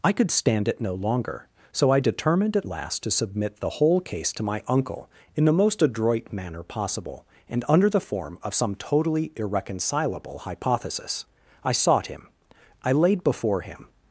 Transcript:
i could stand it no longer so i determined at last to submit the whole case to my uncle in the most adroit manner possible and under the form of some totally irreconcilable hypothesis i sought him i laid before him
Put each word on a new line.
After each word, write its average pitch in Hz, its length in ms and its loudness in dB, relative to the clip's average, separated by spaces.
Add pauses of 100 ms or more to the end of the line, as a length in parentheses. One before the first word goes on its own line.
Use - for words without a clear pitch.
i 180 100 4
could 220 180 2
stand 107 360 2
it 110 140 -2
no 95 140 -2
longer 107 520 -2 (240)
so 131 200 4
i 135 80 6
determined 180 580 2
at 196 80 0
last 80 380 -6
to 110 80 -2
submit 104 480 -2
the - 180 -2
whole 170 240 4
case - 300 -6
to 107 180 -4
my 107 180 -4
uncle 131 440 0 (240)
in 151 100 2
the 156 80 6
most 202 300 2
adroit 113 500 0
manner 85 300 -8
possible 87 640 -8 (200)
and 120 220 -4
under 180 180 6
the 202 140 2
form 87 400 -6
of 104 140 -6
some 101 240 -2
totally 156 600 -2
irreconcilable 104 1040 -4
hypothesis - 840 -4 (400)
i 131 80 0
sought 127 360 2
him 71 200 -14 (540)
i 131 100 2
laid 175 300 2
before 107 400 0
him - 240 -14 (240)